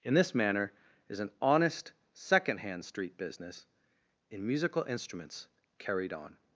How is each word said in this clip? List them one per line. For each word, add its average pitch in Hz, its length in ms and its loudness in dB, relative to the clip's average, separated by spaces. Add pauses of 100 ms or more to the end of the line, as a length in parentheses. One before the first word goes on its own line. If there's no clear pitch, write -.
In 127 120 2
this 180 180 6
manner 101 400 2 (340)
is 101 120 -8
an 104 100 -4 (120)
honest 151 520 4 (200)
second 180 460 2
hand 90 260 -6
street - 320 -6
business 87 480 -10 (640)
in 101 180 -6
musical 156 360 0
instruments 90 640 -8 (300)
carried 92 340 -2
on. 78 260 -10 (180)